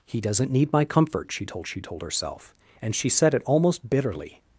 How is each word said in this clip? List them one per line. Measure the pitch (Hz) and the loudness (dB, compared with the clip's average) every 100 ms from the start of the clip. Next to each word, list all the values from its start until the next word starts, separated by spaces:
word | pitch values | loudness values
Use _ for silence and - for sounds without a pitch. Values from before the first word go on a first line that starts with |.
He | _ 117 | _ -4
doesn't | 107 104 135 | -2 0 2
need | 131 147 | 2 4
my | 151 | 2
comfort," | 151 160 156 92 - | 4 4 2 0 -6
she | - | -10
told | 98 90 82 | -8 -10 -10
she | 95 | -12
told | - 82 | -10 -10
herself, | 82 - 76 - - _ _ _ | -8 -6 -8 -10 -18 _ _ _
and | 113 | -6
she | 110 135 | -2 0
said | - 156 | 4 4
it | 135 | 4
almost | - 151 175 175 110 | 2 4 4 0 -2
bitterly. | 135 135 78 73 - _ | 0 0 -6 -12 -18 _